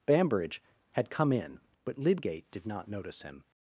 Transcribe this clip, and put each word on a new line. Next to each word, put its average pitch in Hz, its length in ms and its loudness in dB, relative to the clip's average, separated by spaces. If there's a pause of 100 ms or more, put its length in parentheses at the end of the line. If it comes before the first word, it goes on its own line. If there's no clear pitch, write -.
Bambridge 139 580 4 (280)
had - 180 0
come 147 220 2
in, - 280 -2 (260)
but 127 140 -6
Lydgate 139 520 -2
did 90 160 -10
not 104 220 -6
notice 95 340 -8
him. 69 220 -14 (240)